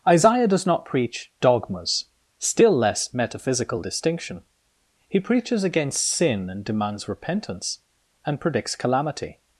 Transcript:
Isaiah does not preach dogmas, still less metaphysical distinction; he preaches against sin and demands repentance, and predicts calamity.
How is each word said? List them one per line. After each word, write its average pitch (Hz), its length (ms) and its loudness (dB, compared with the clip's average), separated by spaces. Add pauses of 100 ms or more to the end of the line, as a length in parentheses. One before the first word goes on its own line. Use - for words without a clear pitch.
Isaiah 220 400 6
does 190 180 2
not 170 220 0
preach - 460 -2 (100)
dogmas, 107 640 2 (320)
still - 340 4
less 110 420 0
metaphysical 120 680 -4
distinction; 98 600 -4 (680)
he 196 120 0
preaches 233 440 0
against 160 420 -2
sin 104 440 0
and 98 160 -10
demands 104 420 -4
repentance, - 720 -6 (460)
and 147 140 -4
predicts 131 360 -2
calamity. - 640 -4 (200)